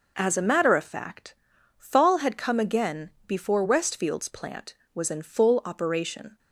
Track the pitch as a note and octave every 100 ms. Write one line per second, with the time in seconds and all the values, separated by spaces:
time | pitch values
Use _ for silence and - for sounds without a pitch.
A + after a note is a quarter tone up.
0 | _ - F#3+ F#3 F#3+ D#4 D#4 E3 - -
1 | - - - _ _ _ _ _ - C4
2 | E4 F4+ C#4 - - A#3 A3 A3+ G#3 D3+
3 | D#3 _ - F#3+ - G3+ F#3+ C4+ - -
4 | D#3+ - - - - - - - _ E3+
5 | E3 D#3 - - A3+ A#3+ F3+ E3+ E3 E3
6 | E3 - - _ _